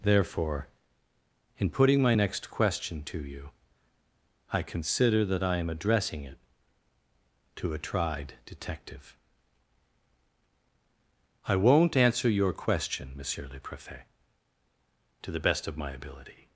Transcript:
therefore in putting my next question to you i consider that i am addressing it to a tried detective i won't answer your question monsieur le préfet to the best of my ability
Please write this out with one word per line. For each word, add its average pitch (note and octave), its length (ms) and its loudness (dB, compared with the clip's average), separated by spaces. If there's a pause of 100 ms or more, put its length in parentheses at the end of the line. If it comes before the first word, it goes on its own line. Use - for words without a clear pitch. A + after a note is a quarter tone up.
therefore F2+ 640 2 (920)
in F#2 120 0
putting C3+ 320 6
my B2 140 6
next G#2 380 2
question F2 540 0
to D#2 200 -6
you C#2 260 -10 (1000)
i F#2 100 2
consider A2 640 2
that F#2 180 0
i F#2 140 2
am E2+ 140 -2
addressing E2 540 0
it C2+ 140 -14 (1160)
to E2 160 -4
a D#2 60 -4
tried D#2 560 -4 (100)
detective - 720 -12 (2250)
i G2+ 80 4
won't C#3 400 4
answer B2 320 4
your G2 240 2
question D2+ 640 -4
monsieur C#2 320 -8
le C2+ 100 -12
préfet - 460 -12 (1200)
to - 80 -8
the E2 100 -2
best E2+ 260 2
of D2+ 120 -6
my D2 140 -4
ability C2 440 -14 (200)